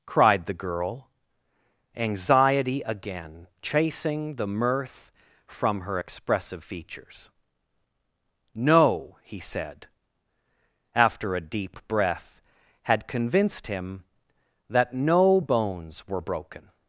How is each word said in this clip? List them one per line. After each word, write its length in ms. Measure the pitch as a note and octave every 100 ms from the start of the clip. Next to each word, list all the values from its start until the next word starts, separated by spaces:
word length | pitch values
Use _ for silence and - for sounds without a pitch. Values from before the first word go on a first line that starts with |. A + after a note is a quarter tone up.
cried 400 | - - A#2 G2+
the 80 | E2+
girl, 560 | F2+ F#2 F2 F2+ B2 _ _ _ _ _ _ _ _ _
anxiety 840 | - A2+ G2+ F2+ C3 C3+ C#3 C3 C3+
again 680 | - G#2+ G#2 F2+ D#2+ E2 F2+ _
chasing 720 | - D3+ D#3+ - D#3+ D3+ D3+
the 120 | C3 G2+
mirth 640 | G#2 A#2+ C3 C3 - - _ _ _ _
from 340 | - A2+ G2+
her 180 | F#2 F#2
expressive 680 | - - - G2+ - F2
features. 680 | - F2+ D#2+ - - - - _ _ _ _ _ _ _ _ _ _ _ _
"No," 640 | A2 C3+ E3 C#3+ F2 C2+ -
he 180 | _ G2
said, 480 | - G2 D#2 C#2+ - _ _ _ _ _ _ _ _ _ _
after 400 | A#2 A#2 - G#2 F2+
a 40 |
deep 460 | D#2+ A2 F#2+ - -
breath 520 | A2 F#2 E2 - _ _ _ _ _
had 260 | - A2 -
convinced 580 | A#2+ A#2 F3 G3+ - -
him 360 | F#2+ F#2 F#2+ _ _ _ _ _ _ _
that 240 | A#2 B2
no 460 | B2+ D3 F3 F#3+ F#3+
bones 680 | C#3 A#2+ G#2+ F2+ D#2+ D#2 -
were 140 | F#2+
broken. 500 | E2+ E2+ D2+ E2 D2+ _